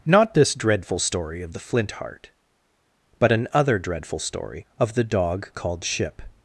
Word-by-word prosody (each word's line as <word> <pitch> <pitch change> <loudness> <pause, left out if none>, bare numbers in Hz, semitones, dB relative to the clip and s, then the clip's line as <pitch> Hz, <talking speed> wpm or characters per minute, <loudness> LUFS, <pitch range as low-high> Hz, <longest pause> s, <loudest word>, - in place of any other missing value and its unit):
Not 210 +7 +6
this 145 -3 +6
dreadful 105 -4 0
story 85 -1 -2
of 80 -2 -12
the - - -10
Flint 115 -5 -2
Heart, - - -13 0.9
but 120 -1 +5
an 115 +2 +2
other 140 -8 +4
dreadful 85 -3 -6
story - - -7
of 115 -2 0
the 120 - +3
dog 95 -3 -2
called 85 -1 -6
Ship. - - -3
105 Hz, 170 wpm, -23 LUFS, 90-120 Hz, 0.9 s, Not